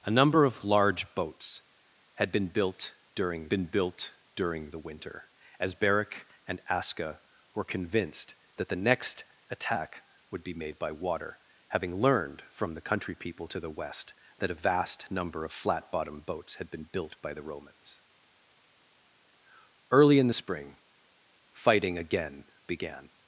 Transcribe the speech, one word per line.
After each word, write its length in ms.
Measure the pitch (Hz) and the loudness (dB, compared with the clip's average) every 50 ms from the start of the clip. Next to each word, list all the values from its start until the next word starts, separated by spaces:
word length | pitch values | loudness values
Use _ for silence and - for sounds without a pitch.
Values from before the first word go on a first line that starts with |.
| - | 0
A 80 | 101 | 4
number 340 | 107 127 139 151 151 160 143 | 6 6 6 8 8 6 6
of 200 | 131 110 - - | 6 2 -2 0
large 480 | 101 104 104 101 101 95 80 - - - | 4 6 6 6 6 4 0 -6 -6 -4
boats 480 | 98 87 78 - _ - - - - - _ _ _ _ _ _ _ _ _ _ | -4 -4 -4 -6 _ -6 -4 -4 -6 -10 _ _ _ _ _ _ _ _ _ _
had 160 | - 104 95 | -2 -2 0
been 160 | 87 107 98 | 2 -2 -2
built 460 | 87 82 110 101 95 92 - - - - _ _ _ _ | 0 0 0 0 0 -2 -6 -10 -10 -10 _ _ _ _
during 360 | - 95 90 85 82 80 78 | -2 -2 -2 -2 -4 -2 -2
been 160 | 107 98 90 | 0 0 0
built 480 | 80 - 101 90 90 - - - - - _ _ _ _ | 0 0 0 0 0 -2 -8 -12 -12 -12 _ _ _ _
during 380 | - 95 87 82 80 78 73 | -2 -2 -2 -2 -4 -8 -10
the 80 | 78 80 | -12 -12
winter, 520 | 78 82 78 - - - - - - _ _ _ - - - - | -12 -12 -14 -12 -14 -14 -14 -14 -18 _ _ _ -20 -20 -6 -4
as 160 | 90 95 90 | -4 -4 0
Beric 500 | - 104 101 101 104 104 - - - - _ - - _ - | 0 2 4 4 2 2 -2 -8 -16 -16 _ -20 -20 _ -8
and 120 | 92 - - - | -8 -8 -4 -2
Aska 520 | 92 90 90 - - - 85 78 76 - _ _ _ - _ _ _ | -2 -2 -2 -4 -6 -6 -6 -8 -8 -12 _ _ _ -20 _ _ _
were 100 | 107 95 | -6 -6
convinced 720 | - - 98 90 82 90 113 95 78 - - - - - _ _ _ _ | -4 -4 -6 -4 0 0 0 0 0 -6 -8 -10 -10 -12 _ _ _ _
that 140 | - - - | -8 -4 -4
the 120 | 90 90 | -4 0
next 420 | 98 117 127 - - - - - - _ - _ _ _ | 4 2 2 2 2 -6 -6 -6 -12 _ -20 _ _ _
attack 540 | - - - - 110 90 78 - - - - _ - - _ _ | -10 -6 -4 -2 -2 -2 -4 -8 -12 -20 -20 _ -20 -20 _ _
would 100 | - 90 | -10 -8
be 120 | 82 92 85 | -8 -8 -8
made 260 | 82 80 78 76 - | -6 -8 -8 -6 -6
by 100 | 85 78 | -6 -6
water, 480 | 78 76 90 90 82 78 76 - - - _ _ _ _ _ _ | -6 -4 -4 -4 -2 -4 -6 -10 -14 -18 _ _ _ _ _ _
having 280 | - 98 92 90 87 | -2 -2 -2 -2 -2
learned 460 | 95 117 135 135 104 80 71 - - - - | 2 4 4 4 4 0 -2 -10 -16 -20 -20
from 240 | - - 107 85 80 | -8 -6 -6 -6 -6
the 60 | 82 | -10
country 340 | - - 104 101 - - 87 | -2 -2 -2 -2 -2 -6 -10
people 320 | - - 87 82 - 85 82 | -8 -10 -12 -10 -10 -10 -8
to 120 | - 92 | -8 -8
the 100 | 82 80 | -8 -8
west 440 | 78 82 80 73 - - - - - _ - - - _ | -8 -8 -10 -8 -8 -10 -10 -12 -14 _ -20 -20 -8 _
that 100 | 98 90 | -4 -4
a 160 | 87 80 - | -4 0 2
vast 460 | 98 90 90 87 - - - - - | 2 4 4 2 0 -4 -8 -8 -6
number 320 | 95 92 90 85 78 80 78 | -4 -4 -4 -4 -4 -6 -8
of 80 | 78 | -8
flat 400 | - - - 104 87 78 - - | -10 -4 -2 0 0 0 -2 -4
bottomed 340 | - 85 78 76 76 76 76 | -4 -4 -4 -4 -8 -12 -8
boats 300 | - 85 78 - - - | -8 -8 -8 -8 -10 -8
had 160 | - 85 80 | -8 -10 -10
been 160 | - 80 78 - | -10 -12 -12 -8
built 280 | - 95 82 76 - _ | -6 -6 -6 -6 -12 _
by 120 | - 76 73 | -10 -10 -10
the 80 | 76 | -10
Romans. 580 | 73 78 73 71 73 73 - _ - - - - _ _ _ _ _ _ _ _ _ _ _ _ _ _ _ _ _ _ _ _ _ _ _ _ _ _ _ _ _ - - - - _ _ _ _ _ | -10 -12 -12 -12 -14 -18 -20 _ -20 -20 -20 -20 _ _ _ _ _ _ _ _ _ _ _ _ _ _ _ _ _ _ _ _ _ _ _ _ _ _ _ _ _ -20 -20 -20 -20 _ _ _ _ _
Early 260 | 123 135 147 147 147 139 | 8 10 10 10 10 8
in 80 | 131 | 8
the 80 | 120 | 6
spring 460 | 113 - - - 90 76 71 69 - - _ _ _ _ _ _ _ _ _ _ _ _ _ _ | 2 0 -2 -4 -6 -6 -8 -14 -18 -20 _ _ _ _ _ _ _ _ _ _ _ _ _ _
fighting 460 | _ - - 120 110 104 98 92 87 | _ 2 4 4 6 6 4 0 -2
again 480 | 85 82 80 - 92 80 73 69 71 - _ _ _ _ | -4 -2 -2 -2 -2 -2 -4 -10 -14 -18 _ _ _ _
began. 440 | - 87 82 90 80 71 67 67 65 _ _ _ | -8 -6 -6 -6 -10 -10 -12 -16 -20 _ _ _